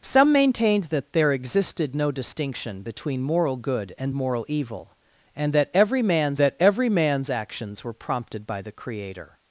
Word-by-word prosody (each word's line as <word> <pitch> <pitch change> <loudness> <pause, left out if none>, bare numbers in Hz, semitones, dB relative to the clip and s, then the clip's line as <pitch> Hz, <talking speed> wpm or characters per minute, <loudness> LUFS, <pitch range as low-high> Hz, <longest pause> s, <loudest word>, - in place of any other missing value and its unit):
Some 275 +3 +6
maintained 230 - +4
that 150 -4 -4
there 155 -3 +4
existed 140 +2 -1
no 150 0 +1
distinction 130 -6 -6
between 130 +5 -5
moral 155 0 +1
good 120 -6 -4
and 135 0 -4
moral 130 -4 -2
evil; 135 -9 -5 0.4
and 150 0 -2
that 145 -1 +3
every 215 +6 +5
man's 150 -7 +1
that 140 -2 +3
every 205 +6 +5
man's 150 -7 +1
actions 110 -4 -5
were 120 - -7
prompted 110 -1 -6
by 100 -3 -6
the 105 - -12
Creator. 100 -5 -10
140 Hz, 165 wpm, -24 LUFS, 120-165 Hz, 0.4 s, Some